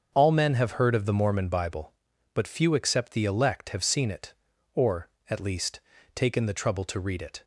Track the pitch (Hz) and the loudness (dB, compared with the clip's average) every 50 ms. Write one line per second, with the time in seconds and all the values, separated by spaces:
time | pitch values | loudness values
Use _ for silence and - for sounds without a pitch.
0 | _ _ _ 139 143 156 160 156 151 147 139 120 127 110 - - 127 120 117 110 | _ _ _ 6 6 6 6 4 4 4 4 2 2 0 2 2 2 4 4 2
1 | 101 107 104 104 104 104 101 98 95 90 90 90 87 85 - 80 76 - _ _ | 0 0 2 2 2 2 2 0 -2 -2 -2 -2 -2 -4 -6 -8 -10 -12 _ _
2 | _ _ _ _ _ _ _ 113 107 - - - 160 165 156 127 - - - 127 | _ _ _ _ _ _ _ -4 -4 -4 -2 0 0 2 2 0 0 0 -2 -2
3 | 120 - - 113 104 101 98 107 139 131 95 - - - - 95 - - - 147 | -2 -2 -4 -2 0 0 2 2 0 0 0 -4 -10 -10 -8 -4 -2 -2 -2 0
4 | 135 110 90 - - - _ _ _ _ _ _ _ _ _ 151 131 110 92 85 | -2 -2 -4 -8 -12 -20 _ _ _ _ _ _ _ _ _ 0 0 0 0 -4
5 | 85 _ _ _ _ - 113 - 95 101 92 87 - - - - _ _ _ - | -8 _ _ _ _ -8 -8 -4 -4 -4 -4 -4 -6 -8 -8 -12 _ _ _ -20
6 | _ _ _ - 131 123 - - 117 107 98 - - 120 98 95 95 - - 101 | _ _ _ -2 -2 0 0 0 -2 -2 -4 -2 -2 -2 -2 -2 -6 -6 -6 -6
7 | 90 98 92 85 78 73 - - _ | -4 -4 -6 -6 -8 -12 -14 -18 _